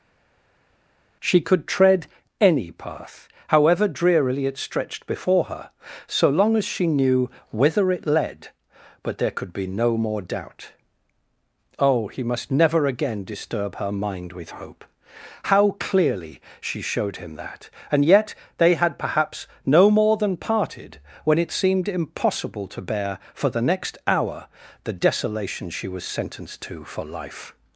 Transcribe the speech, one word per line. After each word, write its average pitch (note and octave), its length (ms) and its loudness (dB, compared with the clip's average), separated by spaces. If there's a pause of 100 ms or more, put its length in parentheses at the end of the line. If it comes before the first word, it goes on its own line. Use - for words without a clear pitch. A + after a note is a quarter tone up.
(1200)
She F3+ 220 4
could - 260 0
tread F#3+ 400 4 (320)
any C3+ 320 4
path, - 560 -14 (200)
however E3+ 400 4
drearily C#3+ 580 2
it C3+ 120 -4
stretched - 480 -6
before F3+ 400 0
her, F2 240 -10 (380)
so - 220 2
long G#3 260 4
as G#3+ 100 0
she - 220 -2
knew C3 420 2 (220)
whither E3 400 2
it - 140 -4
led, B2 440 -2 (540)
but G#2+ 140 -4
there A2+ 140 0
could F#2 200 -8
be F#2+ 160 -4
no A2+ 300 0
more G#2+ 240 -2
doubt. - 500 -10 (1040)
Oh, B2+ 300 2
he - 160 -8
must A#2+ 280 -4
never D#3 340 2
again B2+ 380 -2
disturb G2+ 520 -6
her G2+ 160 -4
mind F#2+ 400 -4
with F2+ 200 -10
hope! - 360 -14 (600)
How G3+ 340 4
clearly G#2 600 0 (200)
she - 220 -8
showed G2+ 340 -2
him D#2 200 -12
that, - 340 -14 (200)
and C#3+ 140 4
yet G3+ 300 4 (240)
they E3+ 160 6
had D3+ 240 0
perhaps - 480 -2 (180)
no E3+ 240 6
more G#3+ 280 4
than G3 200 0
parted - 600 -4 (260)
when D#3 140 4
it E3+ 120 -2
seemed F#3+ 380 0
impossible D3+ 800 -4
to - 160 -10
bear G2+ 340 -2 (160)
for - 160 -2
the A#2 120 -2
next E3 360 -2 (100)
hour A2 400 -2 (360)
the A2+ 100 -6
desolation G#2+ 800 -2
she - 160 -8
was F#2 180 -8
sentenced - 580 -8
to D#2+ 220 -12
for - 200 -8
life. D2+ 500 -12 (200)